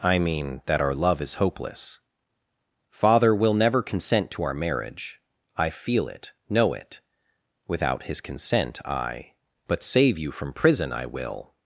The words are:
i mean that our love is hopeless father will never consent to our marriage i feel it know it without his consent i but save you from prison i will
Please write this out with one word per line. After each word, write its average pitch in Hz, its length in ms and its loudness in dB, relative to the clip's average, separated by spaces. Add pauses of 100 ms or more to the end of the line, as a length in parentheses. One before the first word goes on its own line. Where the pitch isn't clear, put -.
i 90 160 4
mean 76 480 -2
that 76 160 0
our 69 140 0
love 80 260 2
is 71 140 -6
hopeless - 640 -4 (880)
father 113 460 4
will 104 180 2
never 113 280 4
consent 104 500 0
to - 120 -6
our 71 100 -2
marriage 69 680 -6 (360)
i 82 120 0
feel 104 380 -2
it - 260 -14 (160)
know 104 240 4
it - 280 -12 (680)
without 76 360 -2
his - 180 -6
consent 71 640 -2
i 62 480 -6 (340)
but 82 160 0
save 127 340 4
you 76 140 -4
from 69 220 -8
prison 101 380 2
i 60 140 -6
will 60 480 -8 (120)